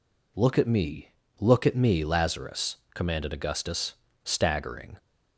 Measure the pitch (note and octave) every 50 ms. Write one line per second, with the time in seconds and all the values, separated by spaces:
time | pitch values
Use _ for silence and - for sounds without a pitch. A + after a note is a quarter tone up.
0 | _ _ _ _ _ _ _ F#2 A2 B2+ - - C3 A#2+ A#2 G#2+ E2+ D2 D2+ C#2+
1 | - _ _ _ _ _ _ _ F#2+ A2+ B2+ A#2 - - G#2 B2+ B2 A#2+ F#2+ D#2+
2 | D2+ D2+ E2 E2+ E2 D#2+ - - C2 - - - - - - _ _ _ _ -
3 | F#2 F2 E2 D#2 D2 C#2+ - D2 - D2+ C#2+ - - F2+ F2 - - - - _
4 | _ _ _ _ _ - - - - E2 D2+ D2 - B1 A#1+ B1 B1 - - -
5 | _ _ _ _ _ _ _